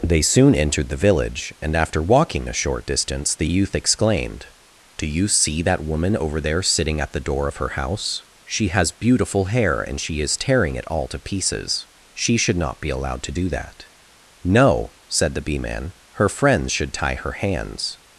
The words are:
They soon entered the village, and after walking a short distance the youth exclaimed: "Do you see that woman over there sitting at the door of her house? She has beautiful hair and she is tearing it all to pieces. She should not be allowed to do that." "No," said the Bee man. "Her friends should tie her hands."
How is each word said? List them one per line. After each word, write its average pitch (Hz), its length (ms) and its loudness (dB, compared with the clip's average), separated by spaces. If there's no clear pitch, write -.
They 82 200 4
soon 131 320 6
entered 73 340 0
the 69 140 -4
village, 78 580 2
and 78 140 -2
after 80 260 0
walking 87 460 2
a 60 60 -8
short 64 340 -4
distance 69 480 -2
the 80 100 -2
youth 90 300 2
exclaimed: 76 720 0
"Do - 80 -4
you 80 220 0
see 78 340 2
that 90 220 0
woman 80 340 0
over 78 240 -2
there 78 220 0
sitting 76 360 0
at 73 140 -4
the 80 60 -2
door 71 280 -2
of 69 120 -4
her 64 180 -6
house? 71 480 -4
She 101 240 -2
has 85 240 2
beautiful 101 580 2
hair 87 300 2
and 67 180 -6
she 76 220 -4
is - 160 -2
tearing 101 380 2
it 60 120 -8
all 73 200 -2
to - 120 -10
pieces. - 680 -4
She - 240 0
should 107 180 2
not 78 240 -2
be 73 100 -4
allowed 65 340 -4
to 71 100 -10
do 90 180 -2
that." - 380 -8
"No," 90 480 4
said - 260 0
the 71 80 -4
Bee 73 160 -2
man. 58 360 -6
"Her 101 180 2
friends 98 420 2
should 69 240 -4
tie 67 220 -2
her 67 160 -8
hands." 69 680 -6